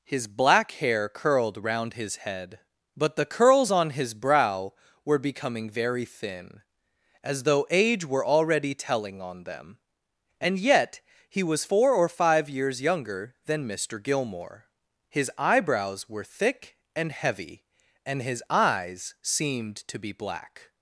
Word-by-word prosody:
His 135 -6 -4
black 130 - +5
hair 105 -3 0
curled 115 -4 0
round 115 +1 -2
his 110 -4 -6
head, 90 -2 -9 0.4
but 155 +1 0
the 150 - 0
curls 255 - +6
on 170 -5 +3
his 130 -5 -4
brow 105 -7 +2 0.3
were 150 0 +3
becoming 125 -6 -6
very 120 +2 -2
thin, 90 -5 -12 0.6
as 140 -2 -4
though 145 -1 +3
age 200 +1 +4
were 135 -3 -2
already 155 -3 +3
telling 100 -6 -4
on 90 -1 -13
them, - - -14 0.6
and 180 +3 +1
yet 285 - +4 0.3
he 195 - -2
was 155 -3 0
four 235 +7 +4
or 170 -6 +4
five 160 -3 +3
years 135 -2 -3
younger 125 - -3
than 155 -3 -2
Mister 110 +1 -5
Gilmore. 115 -7 -5 0.4
His - - -1
eyebrows 100 +2 +1
were 105 -2 -9
thick - - -3 0.2
and 160 -1 -2
heavy, - - -5 0.4
and 135 -1 -4
his 125 -2 -5
eyes 90 0 +1
seemed 120 -9 -1
to - - -8
be 105 -2 -9
black. - - -11
135 Hz, 145 wpm, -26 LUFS, 105-155 Hz, 0.6 s, curls